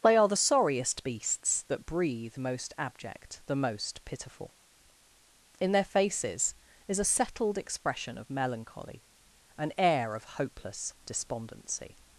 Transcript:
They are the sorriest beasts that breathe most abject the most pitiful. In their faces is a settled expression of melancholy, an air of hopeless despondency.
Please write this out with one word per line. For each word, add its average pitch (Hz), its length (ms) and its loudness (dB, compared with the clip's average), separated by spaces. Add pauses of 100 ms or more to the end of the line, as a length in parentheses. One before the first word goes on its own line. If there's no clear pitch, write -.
They 226 140 8
are 214 100 8
the 202 100 2
sorriest 156 680 2
beasts - 680 -2
that 120 180 -4
breathe 139 520 -2
most 127 400 -4
abject - 720 -8
the 143 80 0
most 123 480 -2
pitiful. - 480 -10 (1080)
In 190 100 2
their 196 140 6
faces 127 720 0 (320)
is 196 120 0
a 202 60 2
settled 214 520 2
expression - 600 -4
of 110 120 -12
melancholy, 127 760 -4 (540)
an 151 200 -2
air 135 380 4
of 110 100 -8
hopeless - 680 -6 (120)
despondency. - 920 -8 (220)